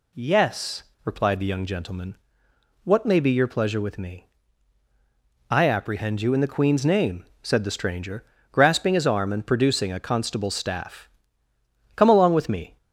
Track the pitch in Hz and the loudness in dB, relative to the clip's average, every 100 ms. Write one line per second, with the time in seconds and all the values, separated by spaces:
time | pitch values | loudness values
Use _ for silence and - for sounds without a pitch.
0 | _ - 123 208 147 - - - - _ | _ -10 0 2 2 -2 -10 -12 -18 _
1 | - - 104 95 95 92 95 90 87 90 | -10 -2 0 0 -2 -4 -4 -6 -6 -8
2 | 90 - _ _ _ _ _ _ - 214 | -8 -12 _ _ _ _ _ _ 0 2
3 | 240 185 139 127 127 - 107 107 104 - | 4 2 2 2 0 0 -2 -2 -6 -8
4 | 92 90 _ _ _ _ _ _ _ _ | -12 -12 _ _ _ _ _ _ _ _
5 | _ _ _ _ _ 123 139 104 - 104 | _ _ _ _ _ 2 2 0 -4 -6
6 | 107 107 117 131 139 - 143 143 143 202 | -4 -2 0 0 -2 2 2 2 2 0
7 | 135 90 - _ - 117 101 - 101 87 | 0 -4 -14 _ -2 -2 -2 -4 -6 -6
8 | 92 101 _ _ _ - 143 165 190 185 | -10 -12 _ _ _ 4 4 4 0 0
9 | 147 104 98 104 - 120 135 - 98 92 | 2 0 0 -4 -2 2 2 0 -4 -6
10 | - 120 117 113 101 - - 90 - - | -4 -4 -2 -4 -4 -4 -6 -8 -10 -18
11 | - _ _ _ _ _ _ _ _ - | -20 _ _ _ _ _ _ _ _ 2
12 | 214 208 180 165 - 92 78 _ _ | 6 6 6 2 0 -6 -8 _ _